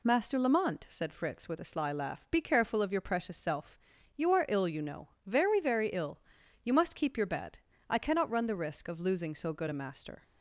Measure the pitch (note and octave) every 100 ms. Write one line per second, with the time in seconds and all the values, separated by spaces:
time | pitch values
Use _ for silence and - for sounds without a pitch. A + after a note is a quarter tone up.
0 | A#3 A#3+ - C4 B3+ D#4 F4+ D3+ - -
1 | D#3+ - D#3+ - - D#3+ - E3 D3+ D3
2 | C#3 C#3+ _ E4 - C4 A3 G#3+ G3+ G3
3 | - F3+ - E3+ - D3+ - - _ _
4 | _ - E4 F#4 - G3+ F3+ D3+ D3 C#3
5 | - _ - B3 F#4+ G#4+ D#4 A3+ A3 F#3
6 | D3 D#3 _ _ - _ A#3+ C4+ E4+ -
7 | C#4+ - G3 D3+ F2 - _ _ _ -
8 | - D#4+ D#4+ A#3 A3+ G3 D3+ C#3 - E3+
9 | F3+ F#3 E3 D3+ E3 D3+ D#3 C#3+ C3+ C3+
10 | - - _ _